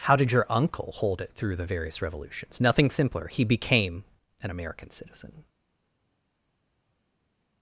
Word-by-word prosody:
"How 140 - +8
did 140 -3 +3
your 125 - +4
uncle 140 +9 -1
hold 100 -4 -2
it - - -8
through 100 -6 -4
the 90 - -5
various 80 -3 -4
revolutions?" - - -7
"Nothing 125 +3 +5
simpler. 135 -2 +1
He 130 - 0
became 105 -5 +2 0.4
an - - -6
American 85 -2 -10
citizen. - - -10
115 Hz, 135 wpm, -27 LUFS, 90-130 Hz, 0.4 s, How